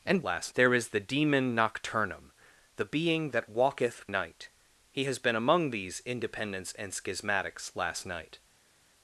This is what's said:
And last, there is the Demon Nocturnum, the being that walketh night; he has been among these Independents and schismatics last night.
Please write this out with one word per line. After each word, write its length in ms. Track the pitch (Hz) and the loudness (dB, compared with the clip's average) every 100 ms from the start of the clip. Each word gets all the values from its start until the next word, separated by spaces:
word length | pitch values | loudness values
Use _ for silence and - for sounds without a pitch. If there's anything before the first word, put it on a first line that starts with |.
And 160 | - 131 | 2 2
last, 320 | 98 85 - | 2 -2 -2
there 200 | - 127 | 4 6
is 160 | 123 113 | 6 2
the 100 | 107 | -4
Demon 560 | 98 135 151 139 131 113 | 0 2 4 4 2 2
Nocturnum, 760 | 113 - - 113 101 78 - _ - - _ - | 2 0 -4 -2 -2 -4 -16 _ -20 -20 _ -6
the 100 | 104 | -2
being 440 | 147 165 160 151 | 0 0 0 0
that 200 | 117 - | -2 -2
walketh 580 | 107 135 - 120 - | 2 2 2 -2 -2
night; 440 | - 101 85 - - _ _ _ _ | -4 -4 -4 -10 -20 _ _ _ _
he 120 | - | -4
has 160 | 135 123 | -2 0
been 160 | 123 | 0
among 340 | 113 120 175 151 | 2 4 4 2
these 320 | 113 92 - | -2 -6 -8
Independents 720 | - 123 107 - 107 95 90 | -6 -4 -4 -4 -6 -6 -8
and 180 | - 101 | -10 -8
schismatics 840 | - - 95 104 98 85 - - | -6 -6 -4 0 0 -2 -8 -10
last 320 | 101 87 - 95 | -4 -4 -4 -8
night. 320 | 85 78 - _ _ _ _ _ _ | -10 -10 -20 _ _ _ _ _ _